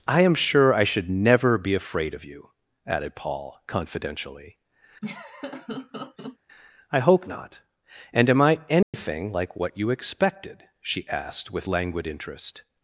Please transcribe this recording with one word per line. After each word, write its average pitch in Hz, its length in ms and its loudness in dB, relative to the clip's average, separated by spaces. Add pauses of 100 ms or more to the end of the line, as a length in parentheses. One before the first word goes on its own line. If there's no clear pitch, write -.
"I 143 140 4
am 185 140 6
sure 135 380 4
I 104 100 4
should 95 280 0
never 117 480 6
be 95 160 0
afraid 78 400 -4
of - 100 -16
you," 71 240 -20 (380)
added 73 260 -4
Paul, 69 540 -10
confidentially. 76 920 -8 (2250)
"I 135 80 2
hope 175 280 4
not; - 320 -14 (540)
and 120 160 4
am 131 100 4
I 156 200 6 (100)
anything 101 640 0
like 90 200 -2
what 87 240 -6
you 104 120 -2
expected?" - 720 -4 (160)
she - 300 -6
asked - 420 -6
with 87 160 -6
languid 87 400 -2
interest. 76 560 -10 (220)